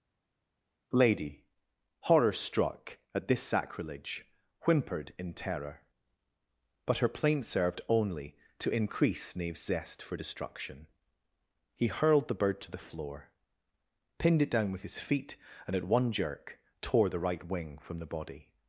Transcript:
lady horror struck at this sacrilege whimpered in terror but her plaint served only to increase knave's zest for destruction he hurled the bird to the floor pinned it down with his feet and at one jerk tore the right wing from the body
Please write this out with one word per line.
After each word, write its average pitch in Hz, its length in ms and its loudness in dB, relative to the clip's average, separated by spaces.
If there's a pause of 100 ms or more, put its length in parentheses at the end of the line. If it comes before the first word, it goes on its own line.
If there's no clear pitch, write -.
(920)
lady 95 520 4 (540)
horror 127 340 6
struck - 640 -2 (160)
at 98 140 -2
this 127 140 4
sacrilege - 840 -2 (380)
whimpered 98 540 0
in 90 140 -6
terror 73 520 -6 (1000)
but 123 140 0
her 117 100 2
plaint 151 380 0
served 90 420 0
only 95 480 0 (220)
to - 160 -2
increase 113 600 0
knave's 85 280 -2
zest - 400 -2
for - 160 -8
destruction - 720 -8 (880)
he 120 100 0
hurled 151 400 2
the 98 140 -4
bird 98 220 0
to - 100 -6
the - 140 -12
floor 73 440 -10 (880)
pinned 165 240 4
it 143 80 0
down 107 220 2
with 95 100 -6
his - 160 -4
feet - 380 -2 (320)
and 95 80 -2
at 87 80 -2
one 120 260 2
jerk 82 480 -4 (240)
tore 110 260 4
the 87 120 -2
right 90 240 -2
wing 82 340 -6
from 85 200 -10
the 82 80 -6
body 78 480 -10 (160)